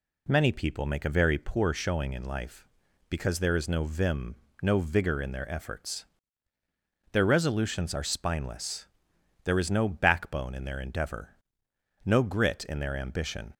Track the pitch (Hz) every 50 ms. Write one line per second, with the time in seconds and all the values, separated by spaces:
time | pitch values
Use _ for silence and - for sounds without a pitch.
0 | _ _ _ _ _ - 135 151 151 127 - - - 76 - - 71 71 73 73
1 | - 80 73 87 85 80 73 71 - - - 117 107 85 76 - - 95 87 80
2 | 71 67 65 62 62 67 67 67 60 62 - - - _ _ _ _ _ _ _
3 | _ _ - 90 - 98 85 87 95 87 85 85 76 85 85 82 78 78 78 85
4 | 95 90 80 69 62 58 62 - _ _ _ - - 98 104 98 87 76 78 104
5 | 92 90 76 69 69 67 65 65 67 - 80 80 - - 57 - _ - - -
6 | - _ _ _ _ _ _ _ _ _ _ _ _ _ _ _ _ _ _ _
7 | _ _ - 107 98 98 135 175 165 151 110 107 110 - - - 87 82 - 71
8 | 71 - - - - 85 82 78 69 62 58 - - - - - - _ _ _
9 | _ _ _ _ _ _ _ _ _ 87 90 92 87 82 101 107 110 104 87 -
10 | - 85 85 85 - - - 71 64 64 65 67 65 67 67 67 65 67 - 85
11 | 76 - - 53 50 - _ _ _ _ _ _ _ _ _ _ _ _ _ _
12 | - 98 107 127 127 98 95 104 117 76 - - - - 76 73 71 69 69 67
13 | 65 65 - 87 78 - - 55 55 57 -